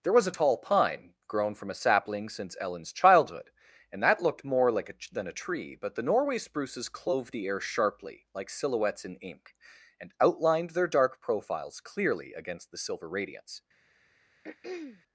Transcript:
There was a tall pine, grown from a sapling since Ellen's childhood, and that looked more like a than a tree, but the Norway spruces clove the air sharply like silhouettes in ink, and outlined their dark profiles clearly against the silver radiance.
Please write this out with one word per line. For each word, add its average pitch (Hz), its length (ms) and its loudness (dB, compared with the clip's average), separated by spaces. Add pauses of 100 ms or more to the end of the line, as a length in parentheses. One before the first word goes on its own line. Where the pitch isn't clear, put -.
There 185 100 2
was 233 120 8
a 185 60 0
tall 143 280 2
pine, 120 580 0 (120)
grown 104 280 0
from 101 140 -10
a 95 60 -6
sapling 104 540 2
since 95 320 -10
Ellen's 87 320 -6
childhood, 170 580 6 (400)
and 98 100 -8
that 175 200 2
looked 156 240 -2
more 127 260 2
like 98 180 -2
a 98 60 -14 (160)
than 95 160 -6
a 82 60 -8
tree, 104 420 -8
but - 220 -8
the 113 60 -4
Norway 240 360 0
spruces 135 480 -8
clove 131 460 -4
the 104 140 -6
air 98 120 -2
sharply - 760 -2
like 98 160 -8
silhouettes 107 540 -2
in 92 140 -10
ink, - 380 -16 (440)
and 92 220 -16
outlined 160 500 2
their 175 160 0
dark 135 340 2
profiles 85 600 -4
clearly 120 560 -4
against 85 340 -10
the - 80 -16
silver 87 320 -8
radiance. 92 540 -8 (1500)